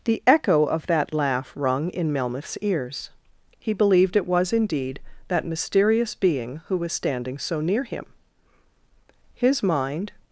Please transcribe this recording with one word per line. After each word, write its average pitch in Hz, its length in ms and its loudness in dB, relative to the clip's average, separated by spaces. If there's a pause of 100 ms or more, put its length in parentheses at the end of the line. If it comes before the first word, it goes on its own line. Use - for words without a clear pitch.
The 226 200 0
echo 196 400 6
of - 220 -2
that 160 260 0
laugh 139 420 0
rung 139 360 0
in 160 200 -2
Melmoth's 131 480 -4
ears; 147 520 -4 (480)
he 214 140 -4
believed 190 420 4
it 190 140 0
was 180 240 0
indeed 143 480 -2 (260)
that 180 180 -2
mysterious 214 720 0
being 139 520 -2
who 190 100 -2
was 170 160 -4
standing 127 480 -4
so 156 200 -4
near 196 240 0
him. - 220 -8 (1300)
His 262 300 0
mind 156 480 -2 (200)